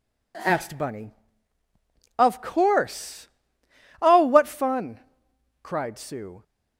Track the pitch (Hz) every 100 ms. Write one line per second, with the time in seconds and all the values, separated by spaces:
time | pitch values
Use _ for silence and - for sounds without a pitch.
0 | _ _ _ - 185 170 - 139 143 107
1 | 110 _ _ _ _ _ _ _ _ _
2 | _ - 247 - - 320 381 381 127 -
3 | - - - _ _ _ _ _ _ _
4 | 320 349 285 285 294 - 262 262 156 110
5 | _ _ _ _ _ _ - 160 123 110
6 | - 135 98 92 _ _ _